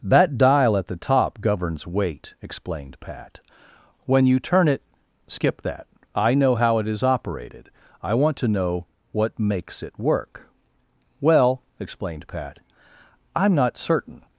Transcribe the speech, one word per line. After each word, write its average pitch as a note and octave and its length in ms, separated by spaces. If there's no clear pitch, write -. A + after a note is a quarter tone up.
"That C#3+ 320
dial C3 420
at F#2+ 100
the G2 80
top G#2+ 480
governs F2 440
weight," F2 540
explained D2+ 600
Pat. B1 380
"When C3 220
you B2+ 100
turn F3+ 300
it," C#3 160
"Skip - 320
that. - 260
I A2+ 220
know C3+ 200
how A#2 240
it G#2+ 80
is G#2+ 140
operated. D#2+ 720
I F2+ 100
want C#3+ 260
to A#2 100
know F2+ 380
what G#2+ 260
makes G2+ 440
it D2+ 140
work?" - 520
"Well," C#3 420
explained F2 480
Pat, D2 320
"I'm G3 180
not C3 220
certain - 480